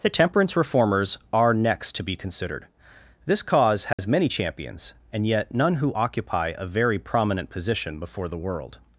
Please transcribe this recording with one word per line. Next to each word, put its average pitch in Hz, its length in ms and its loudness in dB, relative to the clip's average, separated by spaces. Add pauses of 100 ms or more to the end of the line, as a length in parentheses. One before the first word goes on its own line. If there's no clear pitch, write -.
The 214 80 0
Temperance 180 480 2
Reformers 107 600 2 (120)
are 117 220 4
next 110 400 0
to - 100 -6
be 92 120 -4
considered. 87 500 -6 (640)
This 196 160 2
cause 113 420 4
has - 220 -4
many 156 200 2
champions, - 680 -4 (180)
and 107 140 0
yet 110 260 0
none 156 220 0
who 139 180 -2
occupy 92 680 -2
a 95 80 -8
very 107 320 0
prominent 104 520 0
position 87 500 -4
before 85 300 -8
the 85 80 -6
world. 80 420 -8 (180)